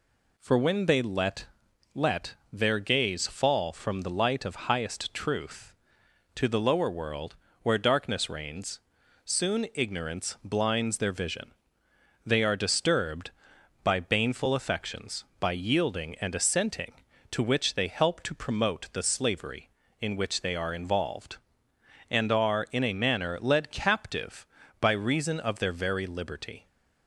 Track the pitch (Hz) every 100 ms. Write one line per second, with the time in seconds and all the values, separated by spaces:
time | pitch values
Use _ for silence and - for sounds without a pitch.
0 | _ _ _ _ - 127 143 202 175 139
1 | 117 95 92 - - _ _ _ _ 131
2 | 147 85 - - _ 101 107 107 101 131
3 | 113 87 - - 139 131 85 - - 95
4 | 90 90 117 131 98 - - 123 107 -
5 | - - - 120 69 - - _ _ _
6 | _ _ _ - 123 110 113 170 143 85
7 | 78 73 80 - _ _ 117 110 117 139
8 | - 101 - 80 76 80 98 - _ _
9 | _ _ - - 180 220 226 - 113 92
10 | 80 87 - - 98 104 110 113 113 107
11 | 104 92 85 - - _ _ _ _ _
12 | _ _ 113 113 107 101 98 - 165 160
13 | 82 80 - _ - - _ _ - 92
14 | 87 107 117 123 131 135 - 90 - -
15 | - - - _ 92 90 98 151 156 90
16 | 80 - 98 85 - 175 208 - 117 -
17 | _ _ _ - 117 139 - - 92 -
18 | 160 - - 151 - 107 110 82 - 95
19 | - - 127 92 71 71 - _ _ _
20 | 107 98 95 - 92 87 82 85 90 101
21 | 76 - - - _ _ _ _ _ -
22 | - 117 110 110 110 107 - 123 127 95
23 | 127 113 87 87 117 147 151 - 196 214
24 | - - - - - - - _ 110 107
25 | 107 156 151 160 113 104 98 85 92 95
26 | 92 87 82 76 - - _ _ _ _